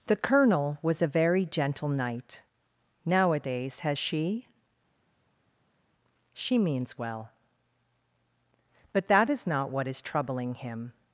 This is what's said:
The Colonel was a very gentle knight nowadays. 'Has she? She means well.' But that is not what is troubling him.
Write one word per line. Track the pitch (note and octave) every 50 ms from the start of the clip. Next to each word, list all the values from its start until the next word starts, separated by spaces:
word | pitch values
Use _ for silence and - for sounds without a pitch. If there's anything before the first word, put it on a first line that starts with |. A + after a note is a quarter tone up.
| _
The | - A3+
Colonel | - - - B3+ C#4 C#4 A#3+ F#3+ D3 C#3+ C#3+ D3 -
was | - D#3+ D#3+ -
a | F3
very | D3+ C3+ E3 E3 E3 F3+ F#3+ F#3+
gentle | D3+ - D#3+ C#3+ C#3 C#3 - D#3 D3
knight | C#3+ C#3 B2 B2 A#2 A#2+ - - - - _ _ _ _ _ _ _ _ _ _ _ _ _
nowadays. | D#3+ F3+ F#3+ F#3+ F3 D#3+ D3 - C#3 B2+ B2 B2+ C3+ - -
'Has | - D3+ C#3+
she? | - - - - D#3 D#3 F3 G#3+ A#3 - _ _ _ _ _ _ _ _ _ _ _ _ _ _ _ _ _ _ _ _ _ _ _ _ _ _ _ _ _ _ _ _ _ _ _ _ _ _
She | - - - B3+ A#3+
means | G3+ E3+ C#3 B2+ B2+ - - -
well.' | A#2+ A#2 A2+ A2 A2 A2 _ _ _ _ _ _ _ _ _ _ _ _ _ _ _ _ _ _ _ _ _ _ _ _ _ _ _ _ _ _ _ _
But | - G3 F#3 -
that | G3+ G3 A3+ A#3
is | D4 B3 -
not | F#3 D#3 C3+ C#3 B2+
what | C3 C3+ C3 C3
is | B2+ -
troubling | - - - D3+ C3+ B2+ C3 B2+ B2 B2 B2
him. | - - A#2+ A#2 A2+ A#2 A#2+ - _ _ _